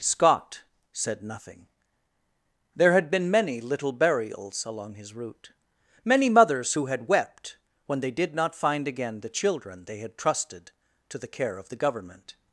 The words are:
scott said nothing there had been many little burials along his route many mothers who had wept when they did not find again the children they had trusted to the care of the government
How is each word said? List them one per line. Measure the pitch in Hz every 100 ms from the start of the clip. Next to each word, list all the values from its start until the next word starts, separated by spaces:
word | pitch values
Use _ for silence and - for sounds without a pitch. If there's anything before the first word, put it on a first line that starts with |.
scott | - - 165 135 - - _ _ _
said | - - 98
nothing | 104 110 - 90 95 _ _ _ _ _ _ _ _ _ _
there | - 175
had | 180 156
been | 185 180
many | 214 190 120
little | 120 139 143
burials | 123 165 135 107 - 98 -
along | 113 110 104
his | 104 101
route | 110 117 - - _ _ _ _ _
many | 220 269 269
mothers | 226 220 135 120
who | 151
had | 131 131 113
wept | 190 - _ - - _ _ -
when | 139
they | 131
did | 120 175
not | 151 160
find | - 151 147 143
again | 127 120 107
the | 110
children | - 202 160 101 92
they | 90 107
had | 110 -
trusted | 160 143 - 90 87 _ _ _ _
to | 131
the | 120
care | - 123 95
of | -
the |
government | 120 147 120 90 92 - - _